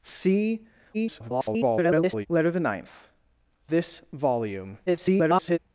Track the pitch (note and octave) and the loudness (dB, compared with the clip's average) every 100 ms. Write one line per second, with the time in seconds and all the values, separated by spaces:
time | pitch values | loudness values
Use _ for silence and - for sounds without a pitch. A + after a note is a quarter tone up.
0 | - - F#3 G3 G#3+ A3 - _ _ G#3+ | -12 -2 2 2 0 -4 -8 _ _ -4
1 | A3+ - A2+ B2 A2 G#3+ C3 A2+ E3 D#3+ | -4 -6 -4 -2 0 0 2 2 2 2
2 | F3+ A2 G2+ E3+ E3 F3 D3 G2 - - | 2 -2 -2 0 2 0 -2 -4 -10 -20
3 | - _ _ _ _ _ - D#3+ E3+ - | -20 _ _ _ _ _ -2 -2 -2 -12
4 | - C#3 C#3 A#2+ A2 F#2+ F#2+ G#2 - F3 | -14 -4 -2 0 -4 -6 -10 -6 -2 0
5 | - F#3+ D#3+ E3+ - E3+ _ | 2 2 4 2 2 -2 _